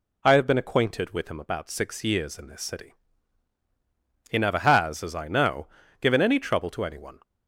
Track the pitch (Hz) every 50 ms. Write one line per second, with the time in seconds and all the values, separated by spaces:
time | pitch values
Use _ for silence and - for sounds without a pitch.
0 | _ _ _ _ _ 135 139 139 135 123 131 127 - - - 131 117 104 - -
1 | 92 - - 87 - - 85 76 76 - 90 80 76 - - - 110 - - -
2 | - 110 107 92 76 71 - - 73 67 76 - - - - - - - _ _
3 | _ _ _ _ _ _ _ _ _ _ _ _ _ _ _ _ _ _ _ _
4 | _ _ _ _ _ _ - 110 110 101 90 85 92 143 143 104 82 80 78 -
5 | 98 82 80 85 78 78 90 135 143 104 67 71 - _ _ - _ _ _ _
6 | - 131 123 127 175 226 277 269 - - - 95 95 85 - - 101 82 73 69
7 | 67 67 65 _ _ _ _ _ _